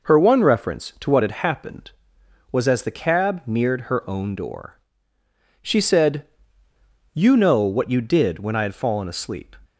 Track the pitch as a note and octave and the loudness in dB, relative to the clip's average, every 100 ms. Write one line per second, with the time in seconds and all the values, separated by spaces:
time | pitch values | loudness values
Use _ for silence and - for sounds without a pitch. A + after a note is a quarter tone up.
0 | - D#3 F#3+ C4 F3 A2+ - C#2 - - | 4 4 6 4 4 2 -2 -10 -14 -10
1 | - C#3 G#2+ - F3 D3+ - - - _ | 0 2 2 -2 -4 -4 -12 -16 -20 _
2 | _ _ _ _ _ B2+ B2 B2 - - | _ _ _ _ _ 0 2 0 -2 -6
3 | E3 E3+ G3 F#3 B2 A2+ B2 B2+ A#2+ B2+ | -2 0 0 -4 -4 -2 0 -2 -4 -6
4 | - G2 G2 F#2+ C#2+ G1+ G1+ _ _ _ | -4 -6 -6 -6 -8 -10 -16 _ _ _
5 | _ _ _ _ _ _ - G#3+ - F3+ | _ _ _ _ _ _ -2 0 2 2
6 | D#3 C#3+ - _ _ _ _ _ _ _ | 2 0 -12 _ _ _ _ _ _ _
7 | _ D3+ G#3+ C4+ F#3+ A#2+ G2+ G#2 A#2+ B2+ | _ 0 4 4 4 2 2 -2 -2 -2
8 | A2+ E3+ G#2+ E2 G#2 A2 G#2 - B2 G#2 | 0 0 0 -2 -6 -4 -4 -4 -4 -4
9 | F#2 - - F#2 - - _ | -6 -10 -10 -10 -12 -20 _